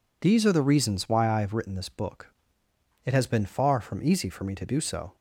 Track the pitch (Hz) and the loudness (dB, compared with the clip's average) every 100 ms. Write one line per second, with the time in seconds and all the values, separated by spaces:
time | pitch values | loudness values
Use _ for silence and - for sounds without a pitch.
0 | _ _ 170 226 214 165 135 147 113 95 | _ _ 2 4 4 4 4 4 2 -2
1 | - 113 113 110 101 110 98 95 - - | 0 2 2 0 0 -4 -6 -8 -10 -8
2 | 95 - - _ _ _ _ _ _ _ | -8 -8 -20 _ _ _ _ _ _ _
3 | - 131 120 113 98 - 139 131 - 101 | 0 0 2 -2 -2 0 2 0 -2 -4
4 | 147 190 95 - 98 98 95 139 - 82 | 0 0 -2 -6 -8 -8 -4 -4 -4 -8
5 | 78 _ | -10 _